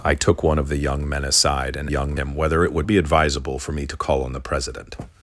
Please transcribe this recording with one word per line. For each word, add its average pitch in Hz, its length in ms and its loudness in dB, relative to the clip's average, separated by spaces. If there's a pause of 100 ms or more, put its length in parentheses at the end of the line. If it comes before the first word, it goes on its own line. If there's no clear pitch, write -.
"I 71 120 4
took - 260 2
one 78 160 4
of 71 100 0
the 71 100 -2
young 71 300 -2
men 71 160 -4
aside 69 520 0
and 71 140 -6
young 71 300 -2
him 69 200 -4
whether 80 300 4
it 64 80 0
would 76 140 0
be 107 120 4
advisable 73 600 2
for 69 140 -8
me 73 160 -4
to - 100 -10
call 69 260 0
on 64 100 -6
the 65 60 -6
president. - 560 -6 (340)